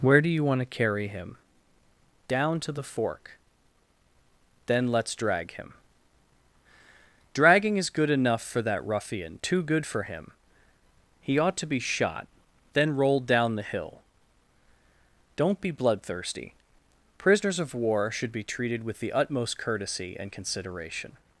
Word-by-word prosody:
"Where 140 +3 +9
do 165 - +1
you 160 -3 +1
want 135 -3 +2
to 130 +1 -7
carry 105 -3 +1
him?" 90 -4 -12 0.9
"Down 150 +6 +1
to 155 - -4
the 145 -1 -7
fork." 135 - -6 1.3
"Then 120 0 +2
let's 115 -1 +1
drag - - -2
him. - - -15 1.6
Dragging 195 +8 +8
is 175 -7 0
good 155 -1 +1
enough 125 -5 +3
for 120 +1 -3
that 110 -3 -1
ruffian 100 -5 -5
too 180 0 +2
good 155 -2 0
for - - -3
him. - - -11 0.9
He 135 +1 0
ought 180 +5 +3
to 180 - -3
be 140 -4 0
shot, - - -1 0.5
then 150 +1 +3
rolled 135 -2 +3
down 115 -3 +4
the 105 - -7
hill." - - -7 1.3
"Don't 195 +1 +1
be 190 - -2
bloodthirsty. 110 - -3 0.6
Prisoners 195 -1 +4
of 155 -7 -5
war 110 -3 +1
should 120 +1 -4
be 110 -2 -6
treated 120 +1 -4
with 110 -2 -8
the - - -5
utmost 125 -6 0
courtesy 100 -5 -4
and 100 0 -9
consideration. 90 -5 -7
125 Hz, 145 wpm, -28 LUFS, 110-155 Hz, 1.6 s, Where